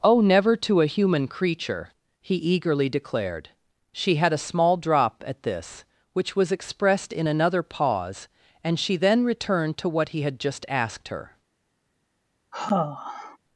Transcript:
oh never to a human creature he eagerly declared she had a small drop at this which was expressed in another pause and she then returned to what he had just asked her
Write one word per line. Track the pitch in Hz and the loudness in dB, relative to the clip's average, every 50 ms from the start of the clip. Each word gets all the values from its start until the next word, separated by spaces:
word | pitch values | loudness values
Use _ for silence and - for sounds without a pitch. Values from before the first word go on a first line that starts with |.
| - | 6
oh | 208 233 240 | 6 6 6
never | 214 196 185 196 196 226 233 | 6 6 6 6 6 4 0
to | 220 - - 208 175 | 2 2 2 4 4
a | 156 | 4
human | 151 - 208 202 190 175 147 139 | 2 2 2 2 2 2 2 0
creature | 127 - - 185 180 165 - - - 101 85 82 - _ _ _ _ _ _ | -4 -4 -2 -2 -2 -2 -4 -6 -6 -6 -6 -8 -14 _ _ _ _ _ _
he | _ - 190 | _ -4 -4
eagerly | 170 160 170 180 175 - 175 147 143 139 135 | -2 2 0 0 2 2 0 0 0 0 0
declared | 123 143 - - - 117 101 92 85 80 76 - _ _ _ _ _ _ _ _ | -2 -4 -6 -4 -4 -4 -4 -4 -6 -8 -12 -16 _ _ _ _ _ _ _ _
she | _ - - 196 170 | _ -4 -2 0 2
had | 147 175 170 156 | 2 2 2 0
a | 147 - | -2 -4
small | - - 175 165 170 185 | -4 0 2 2 2 2
drop | 180 156 160 156 143 127 110 _ _ - | 0 0 2 4 4 4 2 _ _ -10
at | - 127 _ - | -10 -10 _ -4
this | 120 95 85 - - - - - _ _ _ _ _ _ | -4 -4 -4 -8 -12 -18 -20 -20 _ _ _ _ _ _
which | 185 185 - - | -4 -4 -2 0
was | 196 190 156 | 0 0 0
expressed | 190 175 - - - - 202 196 196 190 - - - | -2 -6 -6 -16 -6 0 2 2 2 2 -2 -8 -6
in | - 160 | -2 -2
another | 156 151 156 160 180 175 180 | 0 2 2 2 2 2 0
pause | 165 _ - - 151 131 110 95 87 90 98 - - _ _ _ _ _ _ _ - | -4 _ -4 0 0 0 2 0 -2 -6 -10 -12 -16 _ _ _ _ _ _ _ -4
and | 165 170 156 | -2 -2 -2
she | - - 190 | 0 -2 0
then | 160 180 190 220 240 247 | 2 2 4 4 4 2
returned | 240 226 _ - - 196 170 156 156 156 | 0 -2 _ -2 -2 0 0 0 -2 -4
to | - - 180 | -4 -4 -2
what | 156 160 156 - | 0 0 -2 -2
he | - 160 | -2 -4
had | 143 147 135 120 | -4 -4 -4 -2
just | - 143 135 - - - | -4 -4 -4 -6 -8 -4
asked | 135 131 117 107 - - _ - | -2 -2 -2 -2 -6 -12 _ -12
her | 104 73 - - _ _ _ _ _ _ _ _ _ _ _ _ _ _ _ _ _ _ _ _ _ _ _ _ - - - - 202 180 156 147 139 - - - - - - - - _ _ _ _ | -10 -10 -12 -14 _ _ _ _ _ _ _ _ _ _ _ _ _ _ _ _ _ _ _ _ _ _ _ _ -12 -10 -4 -2 0 0 0 -2 -6 -12 -14 -14 -14 -14 -16 -18 -20 _ _ _ _